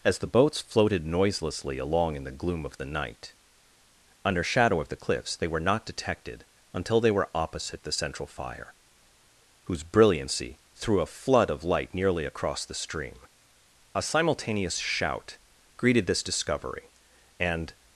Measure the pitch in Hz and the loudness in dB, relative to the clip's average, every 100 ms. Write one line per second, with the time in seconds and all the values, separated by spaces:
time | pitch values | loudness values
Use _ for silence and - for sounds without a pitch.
0 | 104 92 90 113 147 - - 113 107 98 | 2 0 2 4 4 2 0 4 4 2
1 | 78 87 101 98 78 - 71 65 69 82 | 0 2 2 0 -4 -4 -6 -4 0 2
2 | 82 73 67 67 87 85 71 - 67 76 | 2 -2 -8 -6 -4 -4 -6 -10 -8 -6
3 | 65 53 - - _ _ _ _ _ _ | -6 -10 -20 -20 _ _ _ _ _ _
4 | _ _ 98 87 - - 117 87 71 - | _ _ 0 0 0 4 4 4 -2 -6
5 | - 71 - - 85 80 85 110 - - | -2 -2 -2 -4 -2 0 0 -2 -4 -8
6 | - 85 - 58 - _ _ 95 90 113 | -8 -8 -10 -16 -20 _ _ -8 2 4
7 | 113 98 - 82 80 82 - 82 78 - | 4 2 0 -2 -4 -6 -10 -10 -8 -4
8 | 76 - 71 - 64 58 - - _ _ | -4 -6 -12 -8 -10 -10 -16 -20 _ _
9 | _ _ _ _ _ _ - 87 80 110 | _ _ _ _ _ _ -6 -6 2 6
10 | 110 80 67 - 60 69 _ - - 98 | 6 6 -2 -6 -6 -12 _ -8 0 2
11 | 78 - - 127 95 73 85 82 67 92 | 0 -4 2 4 4 0 0 0 0 -2
12 | 95 85 71 - 82 69 - - - 80 | 0 0 -4 -4 -4 -4 -8 -10 -8 -8
13 | 65 - - _ _ _ _ _ _ 101 | -8 -12 -20 _ _ _ _ _ _ -4
14 | - 151 170 131 - 107 90 - - - | 0 2 2 0 -2 -2 -2 -2 -4 -2
15 | 85 60 - - _ _ _ - 123 120 | -2 -4 -8 -20 _ _ _ 0 4 4
16 | 95 90 - - - 73 65 - - _ | 2 -2 -2 -4 -2 -4 -4 -12 -16 _
17 | _ _ _ _ 87 82 82 - _ | _ _ _ _ -2 0 -4 -12 _